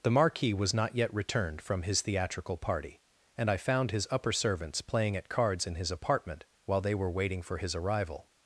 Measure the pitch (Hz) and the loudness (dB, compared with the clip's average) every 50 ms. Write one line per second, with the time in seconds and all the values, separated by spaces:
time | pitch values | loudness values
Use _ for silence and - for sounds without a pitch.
0 | - 117 120 135 156 165 - - 147 117 101 98 101 95 - 110 110 110 - 120 | 4 6 6 6 6 4 4 2 0 2 2 2 2 2 2 2 0 0 2 0
1 | 117 - - 104 101 - - 120 95 82 78 78 - - 104 90 85 101 98 - | 0 0 0 -4 -4 0 0 0 0 0 -4 -8 -4 -2 -2 -2 0 0 0 0
2 | - 110 98 95 92 87 - - - - 92 82 - - 92 78 71 71 - _ | 0 0 0 0 0 -2 -4 -6 -4 -6 -6 -4 -2 -2 -2 -2 -4 -8 -14 _
3 | _ _ _ _ _ _ _ - 117 107 98 92 - - 131 131 131 107 104 107 | _ _ _ _ _ _ _ -2 0 0 0 0 2 0 2 2 2 0 0 -2
4 | 98 - 131 131 - 117 107 - - 110 98 82 82 80 - - - - - 113 | -2 0 -2 -2 0 0 0 2 2 2 0 0 -4 -6 -6 -6 -4 0 0 2
5 | 110 104 98 92 - - - - 120 107 95 87 - 95 87 80 92 87 90 - | 2 2 0 -2 -6 -2 0 2 2 2 2 0 -2 -4 -4 -4 -2 -4 -4 -4
6 | - - 143 - - 90 76 73 - _ _ _ _ - 98 98 92 101 104 98 | 0 0 0 0 0 -6 -10 -10 -12 _ _ _ _ 0 0 2 2 2 0 0
7 | 95 90 85 95 98 98 95 92 87 - 95 - 98 87 82 85 85 98 107 107 | 0 0 0 0 0 0 -2 -4 -4 -6 -6 -4 -4 -4 -4 -2 0 0 0 0
8 | 98 78 73 - - _ _ _ _ | -2 -2 -6 -12 -12 _ _ _ _